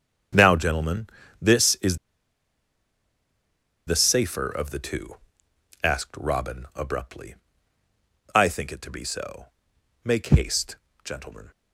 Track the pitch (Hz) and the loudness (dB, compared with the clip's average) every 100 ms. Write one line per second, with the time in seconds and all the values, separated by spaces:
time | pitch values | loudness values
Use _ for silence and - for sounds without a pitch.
0 | _ _ _ - 98 87 85 80 78 98 | _ _ _ 6 8 6 2 -2 -2 -6
1 | 110 - - _ 101 120 - - 92 82 | -8 -20 -20 _ 4 4 4 2 -2 -2
2 | _ _ _ _ _ _ _ _ _ _ | _ _ _ _ _ _ _ _ _ _
3 | _ _ _ _ _ _ _ _ - 85 | _ _ _ _ _ _ _ _ -2 2
4 | - 123 - - 67 - 73 69 - - | 4 2 0 -4 -6 -4 -6 -6 -6 -8
5 | - - _ _ _ _ _ - 82 69 | -10 -18 _ _ _ _ _ -4 -2 -2
6 | - - 76 67 65 64 65 - 69 67 | -6 -6 -2 -2 -4 -10 -12 -10 -6 -6
7 | 64 - - - _ _ _ _ _ _ | -6 -16 -18 -20 _ _ _ _ _ _
8 | _ _ _ 107 95 - 73 - - - | _ _ _ 2 2 0 -10 -12 -14 -12
9 | - - - - - _ _ _ _ _ | -10 -10 -10 -14 -20 _ _ _ _ _
10 | 117 117 - - 62 - - - _ _ | -2 -2 4 4 4 -4 -6 -14 _ _
11 | - 69 65 52 52 _ _ | -12 -12 -12 -18 -20 _ _